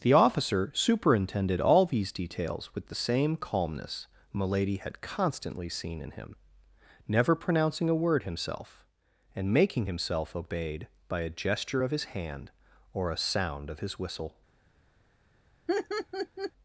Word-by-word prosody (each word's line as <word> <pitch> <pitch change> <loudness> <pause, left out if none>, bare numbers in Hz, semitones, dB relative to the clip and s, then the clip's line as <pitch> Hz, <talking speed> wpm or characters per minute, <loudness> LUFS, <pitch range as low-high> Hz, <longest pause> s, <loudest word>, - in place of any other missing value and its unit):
The - - +6
officer 95 +4 +6
superintended 100 - +3
all 190 - +8
these 110 - -1
details 90 -2 -5
with - - -8
the - - -11
same 145 +6 +2
calmness 85 - -4 0.3
Milady 100 0 0
had 95 - -10
constantly 90 -1 -3
seen 85 -2 -5
in 70 - -10
him, - - -13 0.7
never 120 +9 +5
pronouncing 160 -1 +1
a 165 - +4
word 160 -3 +3
himself, 85 -3 -7 0.5
and 95 +2 -1
making 145 - +5
himself 85 -3 -3
obeyed 85 -2 -5 0.2
by 85 -2 -2
a 80 - -4
gesture 100 +9 -1
of 130 +1 0
his 150 - 0
hand 75 -7 -8 0.4
or - - -2
a - - -4
sound 70 +1 -1
of 75 +1 -10
his 100 -1 -5
whistle. 85 -4 -7
95 Hz, 135 wpm, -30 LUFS, 85-135 Hz, 0.7 s, all